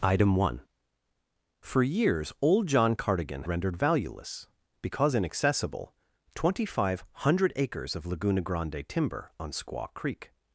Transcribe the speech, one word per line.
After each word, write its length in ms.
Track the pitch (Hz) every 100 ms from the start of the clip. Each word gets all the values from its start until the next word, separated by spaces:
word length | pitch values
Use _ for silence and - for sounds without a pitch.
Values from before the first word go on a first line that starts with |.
"Item 320 | 95 95 101
one: 260 | 95 92 60 - _ _ _ _ _ _ _ _ _
For 220 | - 131
years 500 | 127 185 220 82 78 -
old 240 | 151 202
John 300 | 185 135 113
Cardigan 480 | 113 - 92 80 69 76
rendered 280 | 87 92 87
valueless, 680 | 143 160 78 50 - - - _ _ _
because 360 | - - 147
inaccessible, 800 | 123 95 - 143 143 80 50 - _ _ _ _
twenty 320 | - 165 190 220
five 360 | - 98 92 -
hundred 380 | - 139 180 185 -
acres 380 | 139 76 65
of 100 | 87
Laguna 380 | 82 85 101 95
Grande 420 | 87 87 80 71 71
timber 460 | 165 151 - - -
on 140 | 80
Squaw 360 | - - 60 57
Creek. 380 | - 147 107 - _ _